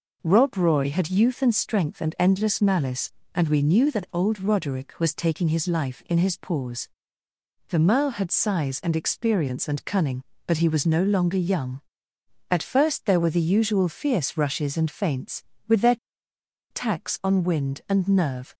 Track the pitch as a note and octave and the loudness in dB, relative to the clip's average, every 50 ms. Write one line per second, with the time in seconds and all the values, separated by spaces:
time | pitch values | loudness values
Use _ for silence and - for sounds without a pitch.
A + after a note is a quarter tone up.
0 | _ _ _ _ - D#3+ F3+ A3 C4+ C#4 - G3 F3 E3+ D#3 C#3+ C3+ C#3 C#3+ F3 | _ _ _ _ 0 4 4 4 4 2 0 0 2 2 2 2 0 0 -2 -2
1 | E3 D#3+ F#3 G3 A3+ B3 B3 - C4+ B3 G#3+ - - - - G3+ E3 D3 - - | -2 0 2 2 2 2 2 0 0 0 0 0 -4 -2 -2 0 0 -2 -4 -4
2 | D#3+ D#3 - - F3+ F#3+ F#3+ F#3+ G#3+ G#3 - - G3+ G3 F#3+ E3+ C#3 C3 B2+ - | -6 -4 -2 2 2 2 2 2 0 -2 0 0 2 2 2 0 0 -2 -4 -6
3 | - - _ - - _ _ F3+ E3+ D3+ D3+ C#3+ C#3+ D3 E3+ A3 C4+ D4 - A3 | -8 -10 _ -20 -20 _ _ -2 0 2 2 2 2 4 4 4 2 2 0 -2
4 | - _ - F3 F#3 G#3 A3 - F#3+ G3 G#3+ F#3+ - D3 C3 C3 D3 - - - | -6 _ -4 -2 -2 -2 -2 -2 0 0 0 0 0 -4 -6 -6 -8 -12 -6 -4
5 | E3+ D#3 - - - E3 D#3 - F3+ D#3 D#3+ E3 - F3+ E3+ E3 C#3+ C3 B2+ - | -4 -4 -2 -2 -2 -2 0 0 0 0 0 0 0 -2 -2 -2 -2 -4 -6 -10
6 | - - F3 E3+ F3+ G3 - - - - F3 C#3+ B2+ B2 A#2+ - - _ _ _ | -6 -2 0 2 2 0 -2 -6 -6 -4 -4 -4 -2 -4 -6 -8 -10 _ _ _
7 | _ _ _ _ _ _ _ _ _ _ _ _ _ _ - D#3 D#3+ F3+ A3+ C4+ | _ _ _ _ _ _ _ _ _ _ _ _ _ _ 0 2 4 4 4 2
8 | D4 C#4 A#3+ - G3 E3+ - - - G#3+ G3 F3 D3 C3+ C3 - - E3+ D#3+ D#3+ | 0 -2 -2 -4 -4 -2 -2 -2 0 0 0 0 -2 -2 -4 -4 -4 -2 -2 -2
9 | - - - - - A3+ A3 F#3+ D3+ C3 B2 - - - D3 D3 _ - - G3 | -2 -4 -6 -2 -2 0 0 0 0 -2 -2 -4 -4 -4 -4 -4 _ -2 -2 0
10 | D#3+ C#3 B2+ B2+ - _ - _ _ - E3+ D#3 E3+ D#3+ D#3 D3+ - E3 D#3+ D#3+ | 0 0 -2 -6 -8 _ -20 _ _ -2 0 2 2 2 2 2 0 2 2 2
11 | F#3 G3+ G3+ F#3 F3+ F3 F#3 F#3+ F3 F3 G3 D#3+ C3 B2+ B2+ C#3+ _ _ _ _ | 2 0 0 0 0 0 0 -2 0 0 -2 -2 -2 -6 -8 -10 _ _ _ _
12 | _ _ _ _ _ _ - - - _ F3+ E3+ - - - C4 D4 D#4+ - - | _ _ _ _ _ _ -20 -20 -4 _ -2 -2 -2 0 2 2 2 2 0 -2
13 | _ - F#3 F3 E3+ E3 D3+ F3 D#3+ E3 F#3+ G#3+ A3 - G#3+ G3 F#3 E3+ - - | _ 2 2 2 2 2 0 0 0 2 2 2 2 2 2 0 0 0 -2 -4
14 | - C#4+ C4 F3 C#3 - - D#3 D3+ C#3+ - - D3+ C#3+ C#3+ D#3+ D#3+ D3+ - - | -2 0 0 0 -2 -2 -2 -2 -2 -2 -2 -4 -4 -2 0 -2 -2 -2 -2 -4
15 | G#3 E3 C#3 B2+ C3+ - - - - - - - _ - A3+ G3+ G#3+ A#3+ B3 - | -2 -2 -2 -4 -6 -8 -10 -10 -10 -16 -20 -20 _ 0 2 4 4 2 2 0
16 | _ _ _ _ _ _ _ _ _ _ _ _ _ _ _ - - A#3+ F3+ D#3+ | _ _ _ _ _ _ _ _ _ _ _ _ _ _ _ -6 -4 -4 -4 -4
17 | _ - - - - F#3+ G3 F#3+ E3+ F3+ E3+ D3+ C#3 C3+ C3+ - _ - G3+ G3 | _ -8 -8 -4 0 0 2 2 2 2 0 0 0 -2 -4 -6 _ 0 0 0
18 | F3 G3 G3 F#3+ E3+ C#3 C3 B2+ B2+ - - | 2 2 2 2 2 0 -2 -6 -10 -12 -16